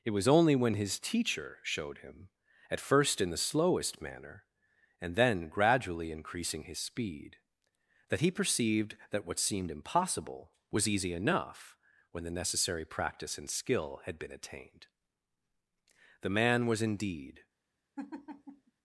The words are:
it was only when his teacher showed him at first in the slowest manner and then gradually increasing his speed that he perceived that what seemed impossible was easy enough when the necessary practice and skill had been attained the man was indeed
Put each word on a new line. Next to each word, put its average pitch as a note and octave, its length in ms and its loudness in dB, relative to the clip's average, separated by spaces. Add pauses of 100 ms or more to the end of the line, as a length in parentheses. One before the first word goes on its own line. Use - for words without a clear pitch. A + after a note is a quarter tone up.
it A#2 80 0
was G2+ 160 4
only D#3 280 8
when A#2+ 200 4
his G#2 240 -2
teacher - 640 -2
showed C#2+ 380 -6
him D2 300 -18 (420)
at E2 80 -2
first C#3 420 4
in F#2 80 2
the E2 80 -4
slowest D3 640 0
manner C#2+ 440 -12 (540)
and F2 160 -6
then G#2+ 320 4
gradually F#2 640 2
increasing D#2+ 520 -6
his D#2 160 -10
speed F2+ 600 -8 (720)
that G2 140 0
he F3+ 100 4
perceived A2 680 2 (140)
that G#2 160 -2
what E2+ 140 -4
seemed F#2 320 0
impossible D2+ 800 -2 (180)
was A2 180 2
easy F#2+ 260 0
enough F#2+ 640 -4 (340)
when E2+ 120 -8
the E2+ 80 -6
necessary F2 540 -2
practice - 520 -6
and C#2+ 120 -12
skill D#2 540 -2
had E2+ 160 -10
been C#2+ 120 -10
attained - 540 -16 (1400)
the F#2 80 -4
man A#2+ 380 4
was A2+ 140 2
indeed F#2+ 640 -2 (1400)